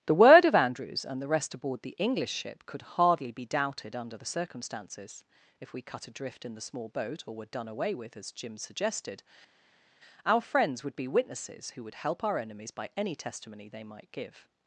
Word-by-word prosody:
The 155 - +4
word 300 - +13
of 325 - +5
Andrews 125 -1 +1
and 130 0 -7
the 140 - -7
rest 155 -1 0
aboard 130 -1 -7
the 130 - -11
English 250 +4 -1
ship - - -8
could - - -14
hardly 175 -8 +4
be 125 +2 -11
doubted 140 -4 -3
under 115 -2 -9
the - - -20
circumstances. 170 -8 -8 0.4
If - - -17
we - - -10
cut - - -12
adrift 130 -3 -11
in 120 -2 -10
the 110 - -16
small 110 +1 -9
boat 150 +8 -7
or 110 - -10
were 110 -1 -11
done 110 +1 -9
away 110 - -4
with 115 - -12
as 100 - -11
Jim 115 -3 -11
suggested, 215 - -5 1.0
our 225 +3 +4
friends 145 - 0
would 140 -4 -8
be 130 -2 -6
witnesses 250 - -3
who - - -12
would - - -14
help - - -5
our 210 -2 0
enemies 110 0 -11
by - - -9
any 205 -5 -3
testimony 105 -6 -12
they 110 +1 -14
might 105 -1 -18
give. - - -13
130 Hz, 205 wpm, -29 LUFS, 110-175 Hz, 1.0 s, word